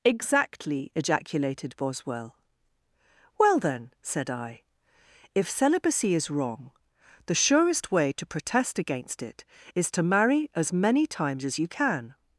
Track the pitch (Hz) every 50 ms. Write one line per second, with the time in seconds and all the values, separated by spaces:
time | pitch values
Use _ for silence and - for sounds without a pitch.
0 | _ 240 247 226 - - 285 277 - - - _ - 156 147 135 139 - _ 165
1 | 147 - 156 147 - - - 151 143 135 135 - - 135 - - 139 135 127 -
2 | - 139 123 117 117 110 _ _ _ _ _ _ _ _ _ _ _ _ _ _
3 | _ _ _ _ _ _ _ - 427 415 381 294 175 156 131 120 117 120 _ _
4 | _ - - 160 131 - 127 120 120 117 120 - _ _ _ _ _ _ _ _
5 | _ _ _ _ - _ _ 196 196 - - - 269 285 330 359 - 339 285 -
6 | - 202 180 160 - - 147 147 135 120 113 113 127 - _ _ _ _ _ _
7 | _ - - _ _ - 175 - - - 277 302 339 349 330 - - - 190 175
8 | 147 139 143 - 175 _ - 160 - - - - - - - - 170 - 143 127
9 | - - - - - 113 - - - _ - - - - _ 180 170 - - 180
10 | 165 175 190 202 214 240 285 302 302 - _ 170 160 - 180 180 185 214 240 285
11 | 311 - - - 160 143 135 131 131 139 - - 160 170 - - 285 269 185 135
12 | 113 120 - _ _ _ _